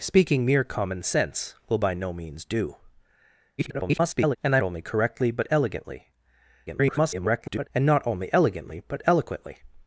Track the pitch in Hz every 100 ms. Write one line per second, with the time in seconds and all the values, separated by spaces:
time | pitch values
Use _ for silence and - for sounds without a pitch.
0 | - 185 170 139 123 139 127 - 95 92
1 | - 156 85 - - - _ 110 101 90
2 | 92 87 80 73 - 113 82 - - -
3 | _ _ _ _ _ - - - 90 -
4 | - - 151 123 143 135 95 85 - 110
5 | 117 - 123 117 113 156 127 - - 65
6 | _ _ _ _ _ _ - - 139 -
7 | 156 - - - - - - 123 139 147
8 | 120 95 92 185 139 85 - 80 - 143
9 | - 175 - - - - - -